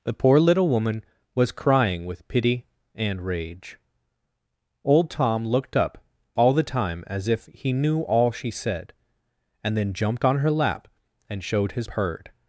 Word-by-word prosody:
The 120 Hz, -, -3 dB
poor 130 Hz, +5 st, +6 dB
little 175 Hz, +3 st, +5 dB
woman 110 Hz, -5 st, 0 dB, 0.3 s
was 125 Hz, -2 st, +3 dB
crying 110 Hz, -11 st, +2 dB
with 90 Hz, 0 st, -10 dB
pity 120 Hz, 0 st, +1 dB, 0.3 s
and 105 Hz, -4 st, -3 dB
rage. 85 Hz, -1 st, -7 dB, 1.1 s
Old 155 Hz, +4 st, +4 dB
Tom 115 Hz, -4 st, 0 dB
looked 125 Hz, +3 st, -1 dB
up -, -, -1 dB, 0.3 s
all 120 Hz, +3 st, +6 dB
the 160 Hz, +3 st, +3 dB
time 95 Hz, -, -3 dB
as 100 Hz, +2 st, -6 dB
if 115 Hz, -1 st, 0 dB
he 135 Hz, -, -4 dB
knew 150 Hz, +5 st, +1 dB
all 120 Hz, -5 st, +3 dB
she 120 Hz, -, -6 dB
said, 110 Hz, -, -5 dB, 0.7 s
and 110 Hz, 0 st, -1 dB
then 100 Hz, -2 st, -1 dB
jumped 110 Hz, +6 st, -1 dB
on 130 Hz, +2 st, +4 dB
her 155 Hz, +2 st, +2 dB
lap, 150 Hz, 0 st, 0 dB, 0.4 s
and 100 Hz, -2 st, -7 dB
showed 100 Hz, +2 st, -1 dB
his 120 Hz, -4 st, -5 dB
purred. 100 Hz, -6 st, -5 dB
115 Hz, 165 wpm, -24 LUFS, 100-130 Hz, 1.1 s, poor